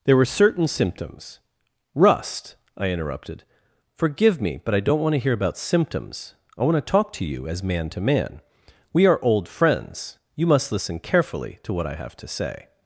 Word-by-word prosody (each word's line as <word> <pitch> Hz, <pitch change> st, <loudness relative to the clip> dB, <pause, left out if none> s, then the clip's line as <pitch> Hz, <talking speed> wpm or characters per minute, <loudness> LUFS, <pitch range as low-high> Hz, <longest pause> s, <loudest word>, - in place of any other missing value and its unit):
There 135 Hz, -1 st, +7 dB
were 130 Hz, -, +6 dB
certain 180 Hz, -, +3 dB
symptoms" 95 Hz, -, -5 dB, 0.5 s
"Rust," -, -, +3 dB, 0.2 s
I 95 Hz, -, -3 dB
interrupted, 80 Hz, -7 st, -6 dB, 0.5 s
"forgive 170 Hz, +4 st, +2 dB
me, -, -, -3 dB
but 115 Hz, -, -3 dB
I 100 Hz, -, +4 dB
don't 145 Hz, +10 st, +1 dB
want 155 Hz, 0 st, +1 dB
to 145 Hz, -, +2 dB
hear 135 Hz, 0 st, 0 dB
about 100 Hz, -6 st, -2 dB
symptoms. 165 Hz, -4 st, -3 dB, 0.2 s
I -, -, -2 dB
want 160 Hz, -, +3 dB
to 150 Hz, -, +2 dB
talk 205 Hz, +7 st, +1 dB
to 95 Hz, -, -5 dB
you 65 Hz, -3 st, -7 dB
as 85 Hz, +3 st, -6 dB
man 85 Hz, -4 st, -3 dB
to -, -, -8 dB
man. -, -, 0 dB, 0.5 s
We 175 Hz, +4 st, +6 dB
are 180 Hz, -3 st, +4 dB
old 105 Hz, -7 st, +2 dB
friends! -, -, -1 dB, 0.2 s
You 165 Hz, +3 st, 0 dB
must 140 Hz, -3 st, +3 dB
listen 90 Hz, -5 st, -4 dB
carefully -, -, -1 dB
to -, -, -7 dB
what 85 Hz, -1 st, -3 dB
I 70 Hz, 0 st, -6 dB
have 80 Hz, -, -11 dB
to -, -, -15 dB
say." -, -, -7 dB
130 Hz, 190 wpm, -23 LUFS, -, 0.5 s, There